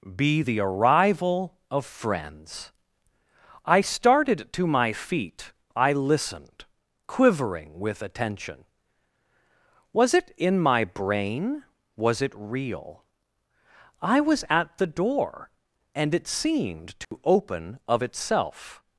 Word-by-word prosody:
be 150 +5 +2
the 120 -8 -1
arrival 180 - +3
of 140 +1 -2
friends. 80 -7 -7 0.9
I 195 - +6
started 250 +3 +3
to 180 0 -1
my 120 -7 +2
feet; 105 - -6 0.2
I 135 +3 +3
listened, 140 +2 -2 0.4
quivering 95 - +1
with 105 +1 -5
attention. 110 -4 -7 1.3
Was 245 +3 +5
it 360 +2 +2
in 185 +1 +2
my 120 -8 +4
brain? 105 - -3 0.4
was 115 +2 +1
it 135 - -1
real? 115 +4 -8 1.0
I 265 +5 +4
was 305 -2 +2
at 170 +1 +2
the 190 - +1
door, 195 - -3 0.5
and 150 +1 -1
it 175 - -1
seemed 210 - -3
to - - -13
open 135 - 0
of 120 +1 +2
itself. 125 - -4
140 Hz, 110 wpm, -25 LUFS, -, 1.3 s, I